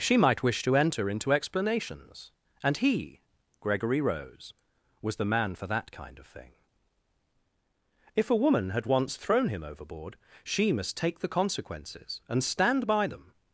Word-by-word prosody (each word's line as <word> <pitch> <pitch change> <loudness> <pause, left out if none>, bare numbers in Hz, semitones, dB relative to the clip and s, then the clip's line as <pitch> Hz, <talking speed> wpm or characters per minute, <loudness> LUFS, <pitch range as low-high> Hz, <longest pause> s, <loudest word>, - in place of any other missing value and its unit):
She 250 - +5
might 230 - +5
wish 125 -4 +1
to 130 +1 +3
enter 140 -8 +2
into 110 +6 -2
explanations, 180 - -2 0.3
and 140 +1 +3
he, 260 - 0 0.4
Gregory 115 +7 0
Rose, 80 - -4 0.5
was 110 0 -4
the 110 - -1
man 105 -3 0
for - - -9
that - - -3
kind - - -15
of - - -22
thing. - - -19 1.6
If 220 +2 +1
a 240 - +5
woman 235 - +3
had 120 +4 -3
once 130 0 +1
thrown 230 +2 +2
him 85 - -6
overboard 75 +1 -12 0.3
she 205 0 +1
must - - -3
take 170 0 -2
the 185 - -3
consequences, 185 +2 -4
and 125 +2 +1
stand 240 - +2
by 210 -2 +2
them. - - -15
140 Hz, 160 wpm, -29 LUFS, -, 1.6 s, She